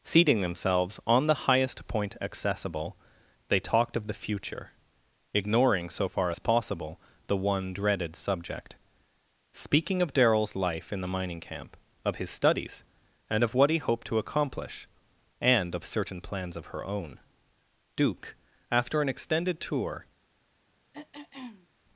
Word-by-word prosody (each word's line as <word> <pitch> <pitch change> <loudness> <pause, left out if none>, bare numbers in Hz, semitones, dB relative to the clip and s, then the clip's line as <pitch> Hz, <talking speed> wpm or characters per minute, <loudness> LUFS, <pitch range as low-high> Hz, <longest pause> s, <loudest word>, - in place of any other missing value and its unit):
Seating 155 -10 +6
themselves 90 +2 0
on 125 +6 +5
the 155 -2 +2
highest 130 -1 +3
point 105 -3 -2
accessible, 80 -1 -3 0.5
they 100 - +5
talked 115 +5 +1
of 110 -3 -3
the 105 - -3
future, 100 0 -6 0.6
ignoring 105 -3 +3
so 80 - -1
far 90 -2 0
as 85 - -4
possible 100 -9 -1 0.3
the 100 - +2
one 95 -1 -1
dreaded 95 -4 0
subject, 95 -4 -4 0.8
speaking 180 +5 +1
of 160 -6 0
Darrell's 110 -6 +4
life 90 0 -2
in 95 - -3
the 90 - -4
mining 90 -3 -4
camp, - - -11 0.3
of - - 0
his - - -5
studies, - - +1 0.5
and 110 +2 +2
of 115 - +1
what 140 +3 +6
he 165 - +4
hoped 115 -6 -2
to 110 - 0
accomplish, 145 +5 -3 0.5
and 115 -8 +4
of - - -6
certain 90 -2 -3
plans 90 -1 -6
of - - -9
her - - -7
own. 95 -9 -6 0.8
Duke, - - -1 0.3
after 120 +5 +2
an 140 - +1
extended 165 +5 -1
tour - - -3
105 Hz, 140 wpm, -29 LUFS, 90-125 Hz, 0.8 s, Seating